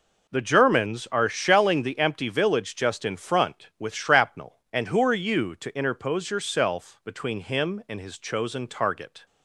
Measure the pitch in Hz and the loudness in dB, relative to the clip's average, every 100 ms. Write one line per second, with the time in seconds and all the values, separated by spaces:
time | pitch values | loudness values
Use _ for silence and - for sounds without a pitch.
0 | _ _ _ 131 110 160 262 143 104 117 | _ _ _ -6 4 6 6 4 2 -6
1 | - 123 113 - - 190 202 160 123 139 | -4 0 0 0 4 6 6 2 -2 0
2 | 151 147 123 107 208 139 101 - 123 - | -2 0 -4 0 2 2 -2 -2 -2 0
3 | 107 92 - 180 139 - - _ 110 - | -6 -6 0 2 2 -4 -20 _ -8 -6
4 | - 143 117 - 64 _ _ 127 107 175 | 4 6 6 -4 -16 _ _ -4 0 2
5 | 254 220 190 202 98 80 143 139 139 123 | 2 0 0 -2 -2 -6 -8 -4 -4 -4
6 | 135 175 170 202 - - 107 87 - - | -4 -4 -4 -6 -4 0 0 -2 -10 -16
7 | - - 131 107 90 135 156 202 226 107 | -14 -8 -6 -6 -4 -4 -2 -6 -10 -12
8 | 92 - - 113 117 135 120 - 107 87 | -12 -14 -8 -6 -6 -8 -10 -2 -2 -2
9 | - - _ _ | -12 -18 _ _